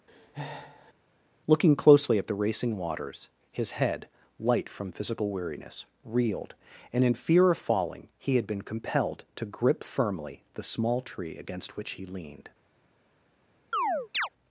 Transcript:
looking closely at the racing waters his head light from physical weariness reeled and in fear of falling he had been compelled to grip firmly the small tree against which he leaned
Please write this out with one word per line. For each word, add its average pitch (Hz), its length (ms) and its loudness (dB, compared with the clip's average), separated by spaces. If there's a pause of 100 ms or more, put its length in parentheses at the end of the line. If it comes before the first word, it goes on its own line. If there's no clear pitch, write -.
(1500)
looking 156 300 6
closely 143 400 8
at 98 100 -2
the 101 140 -2
racing 110 380 0
waters 73 500 -8 (240)
his 117 200 -2
head 98 360 -2 (280)
light 113 320 0
from 95 220 -8
physical 107 380 -4
weariness 90 560 -6 (180)
reeled 113 520 -2 (360)
and 123 140 2
in 120 100 4
fear 180 360 4
of 165 80 0
falling 85 500 -2 (100)
he 131 180 0
had 107 100 0
been 101 160 -4
compelled 110 640 -4 (100)
to - 100 -6
grip 120 380 0
firmly 85 600 -4 (120)
the - 80 -8
small 120 400 -2
tree 85 340 -10
against 87 400 -10
which 104 140 -8
he 95 160 -10
leaned 78 420 -12 (2000)